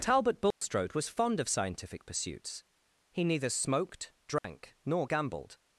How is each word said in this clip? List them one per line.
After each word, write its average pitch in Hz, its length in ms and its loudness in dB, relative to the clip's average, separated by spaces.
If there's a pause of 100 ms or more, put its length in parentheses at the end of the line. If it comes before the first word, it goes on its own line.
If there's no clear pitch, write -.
Talbot 247 400 4
Bulstrode - 520 0
was 151 160 -2
fond 226 300 2
of 131 80 0
scientific 92 600 -2
pursuits; - 560 -6 (480)
he 180 120 -2
neither 156 260 2
smoked, - 640 -2 (140)
drank, - 460 -6 (100)
nor 156 220 0
gambled. 123 540 -4 (200)